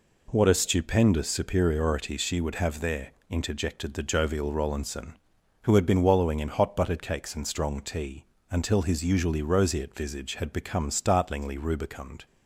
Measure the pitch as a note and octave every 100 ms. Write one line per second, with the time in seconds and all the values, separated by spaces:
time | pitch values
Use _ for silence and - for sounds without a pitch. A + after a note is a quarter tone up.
0 | _ _ - A2 F#2+ F2+ - F2 - A2+
1 | A2+ D#2+ C#2+ - E2 F#2+ F2 D#2 D#2+ D2
2 | - C#2+ - F2 D#2+ - E2+ D2 E2+ D2
3 | C2+ _ _ E2+ - D2+ D#2 - D#2 D2
4 | D2 D#2+ D#2 D#2 D2 D2+ D2+ C#2+ C#2+ -
5 | - - _ _ _ _ - G#2 F2+ F#2
6 | F#2 F#2+ E2+ D2+ D2 - G2+ - F2 E2
7 | - D2 - D#2 D2 - D2+ C#2+ - D#2+
8 | C#2+ C2+ _ _ _ F2 - G#2+ E2+ D#2+
9 | E2 F#2+ E2+ D#2 D2 F#2 F#2 E2 C#2 -
10 | D2 C#2+ C2+ - D#2 F2+ - F#2+ D2 -
11 | - F#2 - C#2+ C#2 C#2 D#2 D#2 D2+ -
12 | C#2 C#2+ - _